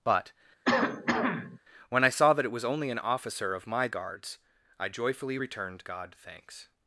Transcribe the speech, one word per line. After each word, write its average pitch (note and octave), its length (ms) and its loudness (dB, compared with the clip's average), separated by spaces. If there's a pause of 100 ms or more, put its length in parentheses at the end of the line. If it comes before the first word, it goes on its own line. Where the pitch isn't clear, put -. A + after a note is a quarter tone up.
But, G2 280 2 (1600)
when B2+ 140 4
I C3 60 6
saw D3+ 240 6
that C#3+ 120 2
it G#2+ 60 -2
was A#2 140 -4
only C#3+ 240 -2
an A#2 100 -4
officer A2+ 540 -2
of F#2 140 -6
my A#2+ 200 0
guards, F#2+ 520 -8 (400)
I F#2+ 100 -2
joyfully C3 480 -2
returned G2+ 520 -6
God F2+ 320 -10
thanks. - 520 -18 (180)